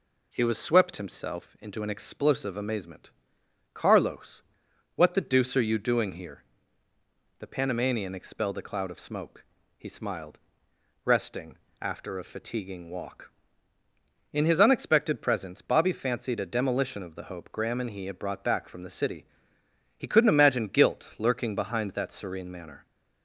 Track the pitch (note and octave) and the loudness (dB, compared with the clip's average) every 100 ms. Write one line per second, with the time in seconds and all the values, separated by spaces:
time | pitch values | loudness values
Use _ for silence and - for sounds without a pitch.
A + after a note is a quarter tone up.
0 | _ _ _ - A#2+ A2+ - F3 F3+ - | _ _ _ 0 0 0 4 4 4 -4
1 | G2 - F2+ F2 - _ G#2+ G#2+ G#2+ G2+ | -8 -8 -6 -6 -10 _ -8 -4 -4 -4
2 | - - D3 C#3 G#2 F#2 G#2 G#2+ E2 D2+ | -8 0 2 2 -2 -6 -4 -4 -6 -16
3 | - _ _ _ _ _ _ - F3 G#3 | -20 _ _ _ _ _ _ -2 6 6
4 | G#2+ D2+ - - _ _ _ _ _ - | 4 -4 -16 -20 _ _ _ _ _ 4
5 | F3 F#3 C#3+ C3 B2+ C3+ A2 A2 A#2+ A#2+ | 4 4 4 4 4 2 2 2 2 0
6 | G#2 F2 E2+ C#2+ _ _ _ _ _ _ | 0 -4 -10 -12 _ _ _ _ _ _
7 | _ _ _ _ G#2+ - C3+ A#2 B2+ A#2+ | _ _ _ _ -8 -2 -2 0 0 0
8 | F#2+ F#2 - - G#2 G2 - G2+ F#2+ F2 | -2 -6 -10 -4 -2 -2 -6 -4 -4 -8
9 | - G#2 E2+ - _ _ _ _ G2+ - | -8 -8 -8 -14 _ _ _ _ -14 -8
10 | G#2+ F2 D#2 - _ _ _ _ _ _ | -6 -6 -10 -16 _ _ _ _ _ _
11 | - A#2+ - G2 D#2+ - _ _ G2+ - | 2 2 2 -8 -12 -18 _ _ -6 -6
12 | G#2+ F#2+ E2+ F#2+ - A2+ F#2+ F2+ E2+ F2 | -6 -8 -8 -12 -6 -6 -6 -10 -8 -8
13 | D2+ - - _ _ _ _ _ _ _ | -8 -14 -20 _ _ _ _ _ _ _
14 | _ _ _ D3 D#3 D#3+ A3+ C4 - D#3 | _ _ _ 0 2 6 6 6 2 0
15 | - C#3+ - A2 F#2 F2+ - C3 E3+ - | 2 -2 0 0 -2 -12 0 2 2 -2
16 | C3 A#2+ - G#2+ F#2 A#2+ C3+ B2 B2+ G#2 | -4 -2 -2 -4 -2 0 0 0 -2 -6
17 | F2+ D#2+ E2+ F2+ - - A2 B2 B2 G2+ | -10 -12 -10 -10 -8 -4 -2 -2 -6 -6
18 | F#2+ F#2+ G2 G2 A#2+ G#2 - F2+ F2+ - | -8 -6 -6 -4 -2 -2 -4 -12 -12 -4
19 | C3 E2+ - _ _ _ _ _ _ _ | -4 -4 -14 _ _ _ _ _ _ _
20 | C3 A3 A3+ D3 D3 B2 G#2+ C#3 B2 D#2+ | 2 4 6 6 6 4 0 6 4 4
21 | - - A2+ B2 A#2 G2+ G2 A2+ G#2 G#2 | -14 0 0 2 -2 -2 -2 -2 -2 -4
22 | F#2 - G2 F#2 F2+ F2+ D#2+ C#2+ _ _ | -6 -6 -6 -6 -6 -10 -12 -16 _ _
23 | _ _ | _ _